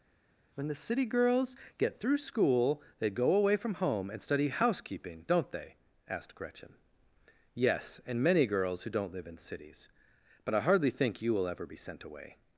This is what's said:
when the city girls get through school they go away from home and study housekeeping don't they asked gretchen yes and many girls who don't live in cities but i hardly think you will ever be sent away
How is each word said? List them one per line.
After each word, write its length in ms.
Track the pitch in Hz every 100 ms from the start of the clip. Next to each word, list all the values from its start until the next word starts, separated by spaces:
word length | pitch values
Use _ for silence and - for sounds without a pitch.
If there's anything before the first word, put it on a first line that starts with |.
| _ _ _ _ _
when 140 | - 151
the 80 | 143
city 300 | - 247 233
girls 500 | 247 247 247 254 - - -
get 220 | 113 -
through 180 | 240 285
school 640 | - 233 160 123 123 151 - _
they 100 | 107
go 240 | 101 127
away 220 | 196 202 208
from 200 | 226 185
home 340 | 175 107 95
and 120 | 107
study 280 | - 139 147
housekeeping 760 | - 240 196 - 90 90 82 -
don't 240 | 175 -
they 280 | 82 76 _ _ _ _
asked 280 | 92 - -
gretchen 400 | 82 - - - _ _ _ _ _ _ _ -
yes 440 | 123 87 - - -
and 160 | 120
many 240 | 143 180 117
girls 380 | 101 92 90
who 80 | 113
don't 200 | 104 98
live 140 | 92 85
in 120 | 82
cities 520 | - 85 76 - - _ _ _ _ _
but 100 | -
i 60 | 107
hardly 320 | 120 190 139
think 320 | - 127 95
you 100 | 113
will 140 | 107 90
ever 180 | 87 82
be 100 | 80
sent 280 | - 82
away 320 | 80 76 71 - _